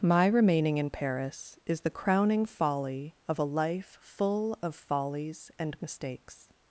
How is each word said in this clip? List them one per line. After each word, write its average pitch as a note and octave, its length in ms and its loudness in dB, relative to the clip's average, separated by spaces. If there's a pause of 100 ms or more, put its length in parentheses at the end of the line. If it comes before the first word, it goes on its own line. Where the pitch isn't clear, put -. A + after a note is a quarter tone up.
My F3 220 6
remaining E3+ 540 4
in D3 100 -2
Paris C3+ 760 -6
is E3 140 -2
the D#3 100 -2
crowning G#3 560 2
folly C#3 680 -4 (100)
of D#3 100 -2
a D#3+ 60 0
life D#3 580 -4
full G#3+ 580 -2
of E3+ 140 -6
follies D3 840 -6
and D#3 200 -4
mistakes. - 720 -12 (200)